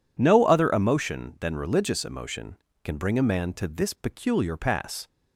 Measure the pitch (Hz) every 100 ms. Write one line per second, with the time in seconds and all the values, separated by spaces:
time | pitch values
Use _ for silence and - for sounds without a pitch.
0 | _ - 135 220 233 160 165 107 101 143
1 | - 67 62 - 85 76 76 165 202 -
2 | - 64 60 - - - _ _ - 76
3 | 92 120 131 92 87 - 90 78 202 -
4 | - - 247 226 87 80 131 92 - -
5 | - _ _